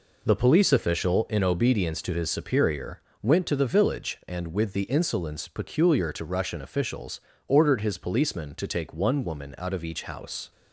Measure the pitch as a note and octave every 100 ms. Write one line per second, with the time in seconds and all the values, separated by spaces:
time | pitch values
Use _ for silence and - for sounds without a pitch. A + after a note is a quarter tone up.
0 | _ _ A2 G2+ B2 E3+ G3+ B2+ - E2+
1 | F#2 F#2 A2 G#2+ F#2 F2+ A#2+ A2+ E2+ E2
2 | - E2+ E2 - - C3+ G#2 C#2+ B1 -
3 | _ _ G#2+ F3 - C#3 C3 F3+ D3 B1+
4 | - - - F2+ E2+ F2 A2 G2 G2 C#3
5 | F3 G#2 E2 D2 - - G2 - F3 C#3+
6 | E2 - D#2+ F2+ F#2+ D#2+ C2+ C#3+ C3+ -
7 | - - _ _ - C#3 D3+ B2 G#2+ -
8 | F2+ G#2 D3 - D2+ D2 G2 F2+ D#2+ D#2+
9 | G2+ C#3+ F#2 D2 C#2+ - F2+ F2+ E2 D#2+
10 | - D2+ - - - _ _